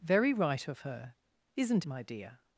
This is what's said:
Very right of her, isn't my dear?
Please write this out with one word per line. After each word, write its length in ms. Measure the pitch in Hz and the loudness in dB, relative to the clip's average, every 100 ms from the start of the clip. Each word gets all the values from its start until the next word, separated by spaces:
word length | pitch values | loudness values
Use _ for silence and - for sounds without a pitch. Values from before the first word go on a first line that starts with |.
Very 320 | 165 196 262 | 4 4 4
right 340 | 240 160 135 - | 2 2 0 -4
of 120 | 139 | -8
her, 340 | 139 120 123 - _ _ _ | -8 -10 -12 -18 _ _ _
isn't 300 | - 247 226 156 | -4 2 2 2
my 160 | 131 | -8
dear? 380 | 113 113 98 123 _ | -8 -10 -10 -16 _